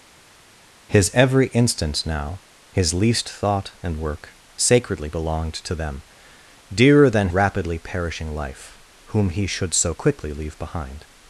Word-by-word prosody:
His 100 Hz, -4 st, +4 dB
every 130 Hz, +1 st, +5 dB
instant 85 Hz, -12 st, +1 dB
now, 80 Hz, +3 st, -7 dB, 0.3 s
his 90 Hz, -4 st, +2 dB
least 110 Hz, +6 st, +1 dB
thought 100 Hz, 0 st, -3 dB
and 85 Hz, -3 st, -6 dB
work, 75 Hz, -1 st, -8 dB, 0.3 s
sacredly 120 Hz, -11 st, +2 dB
belonged 80 Hz, 0 st, -5 dB
to 90 Hz, -, -6 dB
them, 75 Hz, -4 st, -8 dB, 0.7 s
dearer 140 Hz, +6 st, +8 dB
than 105 Hz, -5 st, +1 dB
rapidly 95 Hz, -2 st, 0 dB
perishing 80 Hz, -2 st, -7 dB
life, 75 Hz, -3 st, -11 dB, 0.3 s
whom 105 Hz, -2 st, +1 dB
he 95 Hz, +3 st, -3 dB
should -, -, -4 dB
so -, -, +4 dB
quickly 75 Hz, -, -2 dB
leave 75 Hz, +1 st, -10 dB
behind." 70 Hz, +3 st, -11 dB
85 Hz, 135 wpm, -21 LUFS, 80-105 Hz, 0.7 s, dearer